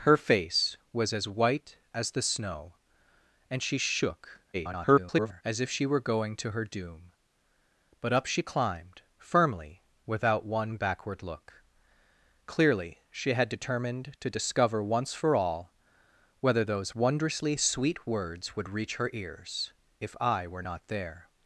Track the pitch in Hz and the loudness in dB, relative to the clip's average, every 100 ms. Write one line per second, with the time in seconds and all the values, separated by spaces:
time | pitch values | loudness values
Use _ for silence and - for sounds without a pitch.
0 | 147 151 - 110 85 - - - _ 120 | 6 6 6 2 4 -2 -2 -6 _ -2
1 | 107 110 104 101 117 147 - - _ 117 | -2 -2 -4 2 2 2 -6 -20 _ -6
2 | 117 131 - - 104 78 78 - _ _ | -4 -2 -2 -2 -4 -8 -12 -20 _ _
3 | _ _ _ _ _ 131 - 135 - - | _ _ _ _ _ -6 -2 -2 0 0
4 | 110 - - - _ 92 82 87 85 139 | -2 -2 -18 -20 _ -6 -6 -2 6 6
5 | 90 165 110 - 113 110 127 - 139 143 | 6 0 0 -4 -4 -2 -2 -2 0 0
6 | 117 110 107 107 117 110 110 101 87 82 | 2 0 0 -4 -4 -4 -6 -6 -10 -12
7 | 87 _ _ _ _ _ _ _ _ _ | -20 _ _ _ _ _ _ _ _ _
8 | 120 123 - - - 151 117 85 87 - | 2 2 2 -4 0 0 0 -2 -12 -20
9 | _ _ - 175 165 92 76 85 _ _ | _ _ 2 4 4 2 -10 -18 _ _
10 | - 110 117 107 104 107 110 110 98 90 | -4 2 2 2 0 -2 -2 -2 -2 -2
11 | - 95 92 78 - - _ _ _ _ | -6 -8 -8 -10 -14 -20 _ _ _ _
12 | _ _ _ _ - - 160 104 85 - | _ _ _ _ -8 4 4 4 -2 -12
13 | _ - 139 120 117 110 - 123 123 123 | _ -4 0 2 0 -2 -2 -2 -2 -4
14 | 135 - 131 107 - - 120 110 104 113 | -10 -8 -6 -4 -2 4 4 4 0 0
15 | 127 - 160 131 90 82 87 _ _ _ | -2 -2 2 4 2 -2 -8 _ _ _
16 | _ _ _ _ 131 117 107 101 95 113 | _ _ _ _ 2 4 2 0 -2 0
17 | 123 151 156 - 151 147 - - 139 180 | 2 2 -2 -2 -2 0 0 2 0 0
18 | - 110 90 87 - - 98 104 110 - | -2 -2 -2 -8 -8 -8 -4 -4 -4 -4
19 | 123 120 87 80 85 - - _ _ _ | -4 -4 -10 -12 -10 -6 -6 _ _ _
20 | 107 - 120 101 90 92 90 87 - 104 | -10 -2 0 0 -2 -8 -6 -8 -6 -6
21 | 87 80 - _ | -6 -10 -20 _